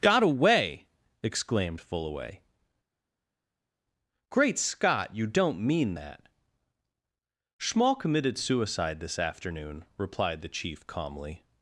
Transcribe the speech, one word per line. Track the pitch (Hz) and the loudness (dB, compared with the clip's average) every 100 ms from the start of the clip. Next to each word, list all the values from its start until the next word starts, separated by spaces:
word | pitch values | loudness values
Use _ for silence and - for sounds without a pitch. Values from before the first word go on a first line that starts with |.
"Got | 208 233 | 6 6
away!" | 208 131 175 226 92 71 _ _ _ _ | 4 6 6 6 2 -4 _ _ _ _
exclaimed | 113 - - 110 90 82 | -4 -4 -2 0 0 -4
Fullaway. | - 87 80 73 58 98 _ _ _ _ _ _ _ _ _ _ _ _ _ _ _ _ _ _ _ | -6 -4 -4 -6 -10 -14 _ _ _ _ _ _ _ _ _ _ _ _ _ _ _ _ _ _ _
"Great | - 269 - | 2 2 2
Scott | - - 190 123 92 | -4 0 2 2 -2
you | 107 110 | -4 0
don't | 180 185 90 | 2 2 2
mean | 113 165 117 | 0 2 0
that!" | 85 73 - _ _ _ _ _ _ _ _ _ _ _ _ _ _ | -2 -10 -16 _ _ _ _ _ _ _ _ _ _ _ _ _ _
"Schmall | - 220 247 262 | -2 2 4 2
committed | 165 151 135 - | 0 2 0 -2
suicide | - 127 107 - 80 80 | 0 0 0 -2 -2 -4
this | 82 - | -8 -4
afternoon," | 82 - 92 80 76 76 - - | -4 -4 -10 -8 -10 -12 -14 -8
replied | 98 - 92 80 | -6 -2 -2 -2
the | 82 | -8
chief | - 90 76 - | -8 -8 -10 -10
calmly. | 87 73 71 73 87 _ _ | -8 -8 -8 -12 -12 _ _